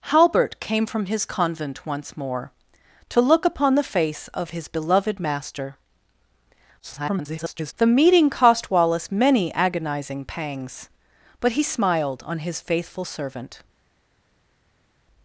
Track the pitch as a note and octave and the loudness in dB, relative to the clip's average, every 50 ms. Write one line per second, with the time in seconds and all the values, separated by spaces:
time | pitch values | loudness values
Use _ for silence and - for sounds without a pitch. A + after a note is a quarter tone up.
0 | - - - D#4 E4+ E4+ E4+ F#3+ D3+ - - _ - - A3 A3 A3 G#3+ - A3 | -4 2 6 6 6 6 6 2 2 2 -2 _ -6 -4 -2 -2 -2 -2 -2 -4
1 | G3+ F3+ G#3+ G#3+ - - - - F3 E3 E3 D#3 D#3 C#3 C3 - - D#3 C#3+ C#3+ | -4 -2 -4 -4 -4 -6 -2 -2 0 0 0 -4 -6 -8 -8 -8 -6 -6 -6 -6
2 | D3 - - D#3 C#3 C3+ B2+ B2 B2+ C3+ _ _ _ _ _ _ _ _ _ _ | -8 -12 -10 -8 -6 -4 -4 -6 -6 -10 _ _ _ _ _ _ _ _ _ _
3 | _ _ - B3 B3 C4 D#4 E4 - E4+ E4+ - C#4+ C4+ C4 C#4 C#4 - - F#3 | _ _ 2 2 6 6 4 4 4 -2 0 2 2 2 4 2 0 0 0 0
4 | D#3+ D#3 D3+ - - - - - F3 - - E3+ D3+ - - D#3+ D#3 D#3+ F3+ G3 | 0 0 -2 -8 -14 -10 -8 -8 -6 -6 -8 -10 -10 -6 -6 -6 2 4 2 4
5 | G3 A3 G#3 F#3 E3+ D3+ D3 C#3+ C#3+ - - - C3+ C3+ C3+ _ _ _ _ _ | 4 0 -4 -4 -2 -2 -2 -4 -6 -10 -10 -8 -10 -10 -10 _ _ _ _ _
6 | _ _ _ _ _ _ _ _ _ _ _ _ _ _ _ _ - - - C#3+ | _ _ _ _ _ _ _ _ _ _ _ _ _ _ _ _ -20 -18 -10 -8
7 | D3 D3 G3 F#3 D3+ - D#3+ D#3+ E3 - - - D#3+ D3 - - A3+ A#3 A#3 C4 | -4 -2 -2 -2 -4 -4 -8 -6 -6 -8 -6 -8 -8 -8 -2 2 2 4 4 6
8 | D4+ F4 F#4 F4 D#4 C#4+ - - B3+ A#3 A#3 - - - G3 F3 E3+ E3 E3 E3+ | 6 6 6 6 4 2 2 6 6 6 6 4 -2 0 2 2 4 4 2 -2
9 | - - G3 G3+ A#3+ C#4 C#4 A3+ F3+ D#3 - - F3+ F#3 F3 E3+ D#3+ D3+ D3 C#3+ | -4 -4 -2 2 4 4 4 4 2 0 0 0 0 0 0 -2 -4 -4 -4 -6
10 | C#3 - C#3 C#3 C3+ - - F3 D#3 D3 C#3 C3+ C3 B2+ - - - _ _ _ | -6 -6 -8 -8 -8 -10 -8 -8 -8 -6 -8 -8 -10 -12 -14 -16 -20 _ _ _
11 | _ _ _ _ _ _ _ _ - A#3+ A3+ C4+ C#4+ - - - G#3 F#3 F3 D#3+ | _ _ _ _ _ _ _ _ -2 0 0 0 -2 -2 -2 0 2 2 2 2
12 | D3+ C#3 C3 B2 - - E3 D#3+ D3+ F3 D#3+ - - - E3+ E3 E3+ - - - | 0 -2 -4 -8 -8 -8 -6 -4 -4 -6 -8 -8 -2 -2 -2 -2 -2 -6 -10 -10
13 | F3+ - - - C#3+ C3+ - B2 B2 - - - - _ _ _ _ _ _ _ | -10 -8 -8 -8 -8 -8 -8 -10 -12 -12 -16 -20 -20 _ _ _ _ _ _ _
14 | _ _ _ _ _ _ _ _ _ _ _ _ _ _ _ _ _ _ _ _ | _ _ _ _ _ _ _ _ _ _ _ _ _ _ _ _ _ _ _ _
15 | _ _ _ _ | _ _ _ _